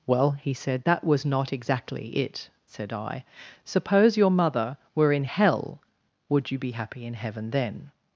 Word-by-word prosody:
"Well," 130 +3 +4
he 140 0 -4
said, 130 0 -4
"that 170 0 +3
was 150 -3 +2
not 135 -2 0
exactly 130 -1 -4
it." - - -3 0.2
Said - - -10
I: - - -7 0.4
"Suppose 210 +3 +4
your 205 -3 +6
mother 140 -9 +1 0.2
were 155 -1 +5
in 140 -1 +1
hell, 180 +6 +1 0.5
would 140 -3 +1
you 135 - -3
be 130 -2 -5
happy 115 +2 -8
in 120 - -8
heaven 110 -1 -7
then?" 140 +2 -3
135 Hz, 170 wpm, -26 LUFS, 125-150 Hz, 0.5 s, your